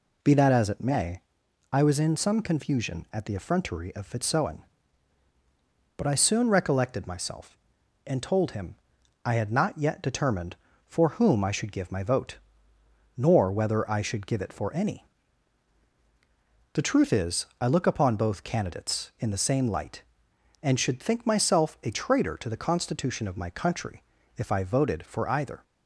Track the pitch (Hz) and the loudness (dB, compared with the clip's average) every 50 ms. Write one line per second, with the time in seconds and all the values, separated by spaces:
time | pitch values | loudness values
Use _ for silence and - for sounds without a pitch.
0 | _ _ _ _ _ 147 143 139 143 135 127 120 110 101 101 _ 98 123 143 123 | _ _ _ _ _ 4 6 6 6 6 6 6 4 2 -2 _ -2 -2 0 0
1 | 85 85 87 - _ _ _ _ _ _ _ _ _ _ - 139 147 147 139 147 | -2 -4 -6 -10 _ _ _ _ _ _ _ _ _ _ 2 4 4 4 4 2
2 | 156 160 160 151 - 202 214 226 214 - 165 143 - - 143 123 101 - 82 85 | 2 0 0 0 0 0 0 0 0 -2 -2 -2 0 -2 -2 -2 -2 -4 -8 -10
3 | - _ - 107 101 - 101 92 - - 170 185 - - 90 80 85 92 - 104 | -12 _ -10 -8 -6 -4 -6 -6 -2 -2 -2 -2 -2 -4 -8 -6 -8 -8 -10 -12
4 | 101 - - 120 - - - 160 143 85 76 - - _ _ _ _ _ _ _ | -12 -10 -8 -6 -4 -2 0 0 -2 -2 -6 -12 -18 _ _ _ _ _ _ _
5 | _ _ _ _ _ _ _ _ _ _ _ _ _ _ _ _ _ _ _ - | _ _ _ _ _ _ _ _ _ _ _ _ _ _ _ _ _ _ _ -4
6 | 143 143 143 135 - - 214 226 247 233 202 180 - - 143 131 123 - - 101 | -2 -2 2 2 2 2 2 2 2 4 2 2 2 2 2 2 0 -2 -4 -10
7 | 85 - 90 90 - - - - - - _ _ _ _ _ _ _ _ _ _ | -8 -8 -10 -8 -8 -10 -10 -12 -16 -20 _ _ _ _ _ _ _ _ _ _
8 | _ - 135 127 - - 185 190 175 - - 107 92 85 95 _ _ _ _ _ | _ -6 -4 -4 -2 0 0 2 2 0 -4 -8 -8 -8 -12 _ _ _ _ _
9 | _ _ _ _ _ 120 117 117 110 104 113 131 165 208 - 156 147 151 165 - | _ _ _ _ _ 0 2 2 0 2 2 2 2 2 0 0 -2 -2 -2 -2
10 | - 135 - - 151 135 110 87 85 90 - _ _ _ _ _ _ _ - - | -6 -6 -2 0 0 0 0 -2 -4 -8 -12 _ _ _ _ _ _ _ 2 2
11 | 165 151 - - 240 220 139 104 98 95 101 - - 104 - - 113 - 95 95 | 2 2 4 4 4 4 4 4 2 0 -2 -4 -8 -8 -6 -8 -8 -6 -6 -6
12 | 98 95 131 127 - - - - _ _ _ _ _ _ _ _ _ _ _ _ | 0 0 0 0 0 -4 -16 -20 _ _ _ _ _ _ _ _ _ _ _ _
13 | _ _ _ - 120 160 180 147 101 92 98 104 107 104 110 110 - - 107 104 | _ _ _ 0 4 6 6 6 6 4 2 0 0 2 2 0 0 0 -2 -2
14 | 104 - - 107 98 - 117 101 95 - - - 107 98 - 160 214 185 - - | -2 -2 -6 -6 -4 -4 -2 -2 -2 -8 -6 -6 -6 -4 -2 -2 -2 -2 -4 -8
15 | _ _ _ _ _ _ _ _ _ _ _ _ _ _ _ _ _ _ _ _ | _ _ _ _ _ _ _ _ _ _ _ _ _ _ _ _ _ _ _ _
16 | _ _ _ _ _ _ _ _ _ _ _ _ _ _ _ 156 143 - - 285 | _ _ _ _ _ _ _ _ _ _ _ _ _ _ _ -2 -2 2 4 4
17 | 294 - - 107 85 87 - - - _ _ _ 123 123 139 180 - - - - | 4 4 2 0 0 0 -4 -6 -6 _ _ _ 0 2 2 2 2 0 2 4
18 | 151 127 113 98 113 110 101 - _ - - 113 101 90 - - - - - - | 2 2 4 2 0 0 -2 -4 _ -4 -4 -2 -2 -4 -6 -8 -8 -6 -6 -6
19 | - - _ _ 123 110 98 98 - - 135 135 131 117 95 78 76 - - - | -8 -12 _ _ -4 -4 -2 -2 -2 0 0 0 0 0 0 -2 -6 -8 -16 -20
20 | _ _ _ _ _ _ _ _ _ _ _ _ - 143 131 123 - - 131 127 | _ _ _ _ _ _ _ _ _ _ _ _ 0 0 2 2 0 -2 -2 -2
21 | - - 226 233 - 226 220 202 - - 202 170 156 156 - _ - 117 104 - | -2 -2 -2 0 0 0 0 2 2 4 4 4 2 0 -2 _ -8 -6 -6 -6
22 | - - 254 277 - - 76 - - 117 110 - - - 170 175 - - 160 - | 0 0 2 2 2 -2 -4 -6 -6 -8 -6 -4 -2 0 0 0 -2 -4 -6 -4
23 | - 131 - - 113 98 92 92 92 87 - - - 175 175 - - - - - | -4 -4 -4 -2 -4 -4 -4 -6 -8 -8 -8 -2 -2 -2 -2 -2 -8 -12 -12 -16
24 | _ _ _ _ _ _ _ - 110 - 107 98 95 92 104 131 151 120 82 78 | _ _ _ _ _ _ _ -8 -4 -2 -2 -2 0 0 2 2 2 2 0 -4
25 | - - - 113 113 - 123 147 143 - - - _ _ _ _ _ | -8 -8 -6 -4 -2 -2 -2 -4 -4 -6 -10 -16 _ _ _ _ _